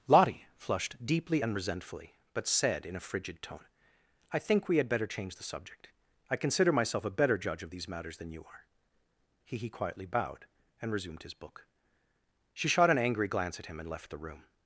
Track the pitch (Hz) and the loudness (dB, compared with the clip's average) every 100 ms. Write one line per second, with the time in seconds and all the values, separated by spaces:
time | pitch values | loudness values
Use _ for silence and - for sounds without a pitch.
0 | - 156 160 - - _ - 95 - - | 10 8 8 0 -16 _ -2 0 0 -6
1 | 120 160 165 160 113 101 92 90 - 80 | 0 0 2 2 2 0 -2 -4 -6 -12
2 | 80 _ _ 113 - - 135 78 85 90 | -12 _ _ -6 0 2 2 0 -4 -8
3 | - 98 90 82 - 76 - _ _ _ | -4 -6 -6 -12 -12 -14 -16 _ _ _
4 | _ _ _ 151 - 208 - 160 127 117 | _ _ _ -6 2 2 4 2 4 0
5 | 107 - 95 - - 73 - - - _ | 0 -4 -8 -8 -10 -10 -12 -20 -20 _
6 | _ _ _ 127 143 - 175 143 113 110 | _ _ _ -2 0 2 4 4 0 -2
7 | 101 98 143 104 90 82 82 90 85 85 | -4 0 2 2 0 -6 -8 -10 -10 -10
8 | 82 - 85 80 - - _ _ _ _ | -10 -12 -12 -12 -14 -20 _ _ _ _
9 | _ _ _ _ _ 117 113 - 92 95 | _ _ _ _ _ -8 -8 -4 -4 -4
10 | 92 120 92 71 - _ _ _ 113 107 | -2 -2 -2 -10 -20 _ _ _ -4 -4
11 | 92 78 - - 76 - - _ _ _ | -6 -12 -16 -16 -16 -18 -20 _ _ _
12 | _ _ _ _ _ - 156 - 170 143 | _ _ _ _ _ -4 0 6 6 6
13 | 120 110 101 104 90 - - 80 80 80 | 2 0 0 0 -2 -6 -12 -10 -8 -8
14 | - 73 80 76 - _ | -10 -12 -10 -14 -20 _